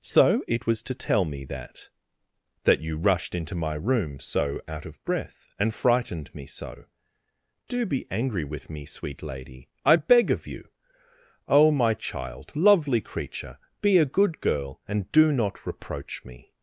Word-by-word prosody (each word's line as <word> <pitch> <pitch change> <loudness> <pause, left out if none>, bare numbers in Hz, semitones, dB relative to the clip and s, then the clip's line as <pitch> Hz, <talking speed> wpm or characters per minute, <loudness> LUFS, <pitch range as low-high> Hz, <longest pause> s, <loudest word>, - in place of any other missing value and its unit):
"So - - +5
it 115 -1 -1
was 115 -2 +1
to 130 - -4
tell 105 -6 +1
me 70 -3 -6
that - - -10 0.7
that - - +5
you 80 -1 -4
rushed 90 -1 +1
into 85 +1 -4
my 80 -2 -2
room 80 - -1
so 70 +1 0
out - - -7
of - - -12
breath - - -4
and 110 +2 +1
frightened 120 - 0
me 70 - -9
so?" - - -6 0.8
"Do 245 -1 -1
be 140 - -3
angry 110 -4 -1
with 75 0 -8
me, 75 -2 -7
sweet 70 0 -7
lady, 65 -3 -9 0.2
I 155 - +9
beg 235 +10 +5
of - - -1
you! - - -9 0.8
Oh, 150 +2 +7
my 120 -6 +3
child! 65 - -7
Lovely 155 - +5
creature! - - -7 0.2
Be 200 -2 +5
a 160 - +6
good 170 +4 +1
girl 70 -2 -2
and 100 -2 -3
do 155 0 +6
not 115 -8 -1
reproach - - -7
me!" 60 -1 -15
105 Hz, 165 wpm, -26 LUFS, -, 0.8 s, I